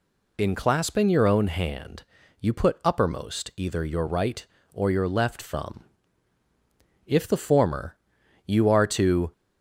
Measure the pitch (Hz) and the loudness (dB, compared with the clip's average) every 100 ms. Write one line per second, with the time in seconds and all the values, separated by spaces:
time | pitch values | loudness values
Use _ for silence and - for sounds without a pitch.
0 | _ _ _ - 101 92 123 143 165 - | _ _ _ -2 -2 0 0 0 -2 0
1 | 208 165 104 104 101 82 82 67 - - | 2 4 4 4 2 -2 -4 -6 -14 -18
2 | _ _ _ _ 104 - 190 - 170 - | _ _ _ _ -4 0 0 0 -4 0
3 | 92 67 - - - - 92 85 80 82 | -2 -2 -10 -12 -12 -8 -6 -4 -4 -4
4 | 80 87 107 117 - _ _ 104 98 95 | -2 -2 -2 -6 -16 _ _ -4 0 0
5 | 92 98 120 - - 76 - - _ _ | 0 0 -2 -4 -10 -8 -8 -14 _ _
6 | _ _ _ _ _ _ _ _ _ _ | _ _ _ _ _ _ _ _ _ _
7 | - 143 - 196 - 143 101 69 - _ | -2 -2 0 -4 2 2 4 -2 -10 _
8 | _ _ _ _ - 104 107 107 104 - | _ _ _ _ 0 2 4 4 2 2
9 | 95 90 85 _ _ _ | 2 2 -2 _ _ _